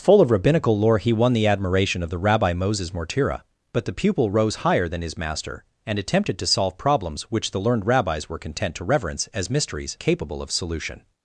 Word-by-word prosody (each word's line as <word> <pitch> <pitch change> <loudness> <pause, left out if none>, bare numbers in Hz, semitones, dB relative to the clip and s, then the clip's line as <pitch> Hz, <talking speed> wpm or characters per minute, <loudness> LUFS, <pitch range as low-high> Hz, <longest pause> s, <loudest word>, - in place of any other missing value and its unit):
Full 200 +2 +8
of 170 -10 +6
rabbinical 115 - +3
lore 110 +1 +5
he 115 +3 +1
won 120 +3 +3
the 110 -2 +2
admiration 95 -2 +1
of 85 - -5
the 90 - -5
Rabbi 105 -1 +3
Moses 95 -1 -2
Mortira, 85 -3 -2 0.3
but - - -2
the - - -5
pupil 190 - +1
rose 110 -2 0
higher 90 - +3
than 85 -1 -6
his 80 -3 -7
master, 80 -2 -6 0.2
and 105 -2 -2
attempted 175 - -1
to 90 - -4
solve 95 +1 +3
problems 95 - -1
which 110 -2 -2
the 95 - -4
learned 120 -1 0
rabbis 125 +1 +1
were - - -9
content - - -5
to - - -10
reverence - - -1
as 95 +4 -5
mysteries 75 - -3
capable 70 -1 -2
of 70 - -11
solution. 85 -4 -4
100 Hz, 210 wpm, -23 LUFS, 90-115 Hz, 0.3 s, Full